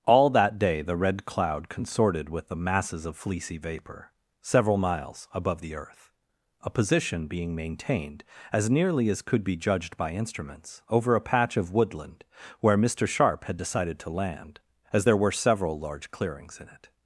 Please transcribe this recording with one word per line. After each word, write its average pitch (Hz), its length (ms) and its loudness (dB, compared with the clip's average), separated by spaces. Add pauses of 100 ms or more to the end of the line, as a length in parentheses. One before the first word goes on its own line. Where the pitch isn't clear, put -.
All 135 260 8
that 104 260 2
day 87 240 2
the 87 140 -2
Red 95 300 0
Cloud 80 440 -4
consorted 101 580 0
with 80 200 -8
the - 80 -8
masses 90 500 -2
of 80 100 -8
fleecy 85 440 -8
vapor, 80 520 -12 (300)
several 107 360 4
miles 85 540 -2
above 90 300 -2
the 78 140 -8
earth, - 340 -14 (520)
a - 100 -6
position 104 560 0
being 85 260 -4
maintained, 80 720 -4 (280)
as 107 160 2
nearly 143 420 2
as 98 120 0
could 113 220 0
be 92 120 0
judged 85 420 -2
by 80 140 -2
instruments, 87 800 -8
over 120 240 4
a 110 80 4
patch 120 340 0
of 87 160 0
woodland 90 520 0 (380)
where 104 160 6
Mister 117 280 2
Sharp 101 380 2
had 87 160 -6
decided 87 420 -4
to - 100 -12
land, 87 520 -6 (320)
as 104 120 2
there 110 140 6
were 101 140 4
several 92 480 0
large 73 320 -10
clearings 87 500 -8
in - 80 -16
it. - 200 -20 (160)